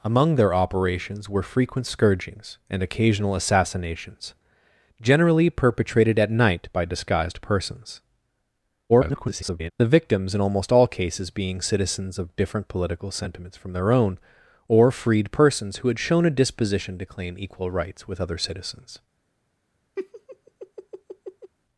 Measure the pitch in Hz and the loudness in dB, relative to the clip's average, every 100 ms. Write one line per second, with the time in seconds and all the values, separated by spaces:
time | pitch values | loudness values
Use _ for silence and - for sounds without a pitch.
0 | 107 120 160 143 101 90 92 95 92 90 | 2 2 4 4 4 4 2 0 0 -2
1 | - 101 101 98 - 131 127 - 123 - | -6 -12 -4 -4 -2 -2 0 -2 -8 2
2 | 110 95 - - - - _ 95 92 - | 2 2 -4 -16 -20 -20 _ -6 -4 2
3 | 113 101 101 95 - 98 87 92 85 82 | 2 2 0 -2 2 2 2 -4 -6 -8
4 | - - - _ _ _ _ _ _ _ | -12 -16 -18 _ _ _ _ _ _ _
5 | 113 147 170 160 170 - 123 113 107 117 | 2 4 6 4 2 4 0 2 0 4
6 | 110 107 104 113 113 85 - 92 85 87 | 4 4 2 4 2 2 -4 -4 -4 -4
7 | - 85 85 - - 101 - - - - | -2 0 0 -6 -2 -2 -2 -12 -16 -18
8 | _ _ _ _ _ _ _ _ _ 120 | _ _ _ _ _ _ _ _ _ 4
9 | - 139 110 - - 82 80 - 117 160 | 4 -4 -6 -6 -6 -6 -8 0 4 4
10 | - 101 95 101 98 98 - 123 123 - | 4 -2 0 0 2 0 4 4 4 2
11 | 87 - 90 - 92 90 - 101 92 - | -4 -4 -8 -6 -6 -4 -2 -2 -2 -4
12 | 95 95 87 - 98 107 101 95 87 104 | -8 -8 -8 -4 -4 -4 -6 -4 -4 -6
13 | 98 - 90 - 90 - 95 90 95 127 | -8 -10 -10 -12 -18 -16 -10 -2 2 2
14 | 104 92 _ _ _ _ - 113 123 - | 2 -2 _ _ _ _ 2 6 6 4
15 | 117 107 101 - 147 - 101 - 127 110 | 0 0 0 2 2 2 -10 -4 -4 -2
16 | - 170 170 135 131 - 107 98 - 92 | 0 2 2 2 -2 0 -2 -2 -4 -12
17 | 92 - 90 90 95 - 92 90 85 - | -12 -10 -10 -8 -14 -8 -4 -4 -6 -10
18 | - 92 87 82 - 92 - - - - | -12 -8 -6 -6 -8 -10 -12 -16 -20 -20
19 | _ _ _ _ _ _ _ _ _ - | _ _ _ _ _ _ _ _ _ -12
20 | 381 427 _ 466 _ _ 381 - _ 381 | -12 -16 _ -20 _ _ -20 -20 _ -20
21 | _ 381 - 381 381 _ _ | _ -20 -20 _ -20 _ _